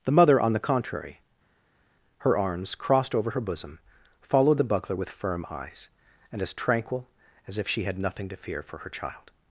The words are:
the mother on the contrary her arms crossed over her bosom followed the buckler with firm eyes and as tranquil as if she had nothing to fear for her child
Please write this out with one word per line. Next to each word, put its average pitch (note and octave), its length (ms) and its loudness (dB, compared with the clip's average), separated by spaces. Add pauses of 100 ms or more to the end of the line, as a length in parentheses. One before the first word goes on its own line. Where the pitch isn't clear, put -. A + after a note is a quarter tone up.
the C3 60 0
mother D3 300 8
on A2+ 120 2
the G#2+ 60 0
contrary E2 600 -4 (960)
her - 180 4
arms F#2+ 380 -2
crossed C3 400 0
over A2+ 160 0
her B2 100 -4
bosom F2 380 -8 (420)
followed C#3 380 4
the C#3 60 2
buckler G2+ 320 -2
with F#2 140 -4
firm F2 420 -4
eyes - 400 -12 (420)
and G#2+ 80 -6
as F#2 140 -4
tranquil B2 540 -2 (380)
as G2 120 -6
if G2+ 100 -4
she G#2 140 -2
had F#2 160 -4
nothing F#2+ 300 -4
to F#2+ 80 -10
fear D2+ 260 -8
for - 160 -14
her - 100 -14
child - 420 -12 (200)